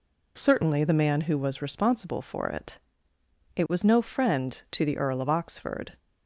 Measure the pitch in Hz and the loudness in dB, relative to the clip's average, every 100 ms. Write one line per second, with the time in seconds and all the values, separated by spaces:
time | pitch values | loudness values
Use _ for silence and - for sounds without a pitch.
0 | _ _ _ - - 269 160 147 151 156 | _ _ _ 0 4 4 4 2 2 4
1 | 151 147 156 147 135 135 143 - 214 247 | 4 0 0 -2 -2 -4 -8 0 0 0
2 | 175 - - - 50 - - - _ _ | -4 -8 -6 -4 -4 -4 -10 -20 _ _
3 | _ _ _ _ _ - 170 175 208 233 | _ _ _ _ _ -4 0 2 4 4
4 | 226 - 254 139 131 - _ - 147 139 | 2 0 0 0 -2 -8 _ -2 -2 0
5 | 139 131 131 165 165 - - 50 - - | -2 -2 0 -2 -2 -8 -6 -8 -10 -16
6 | _ _ | _ _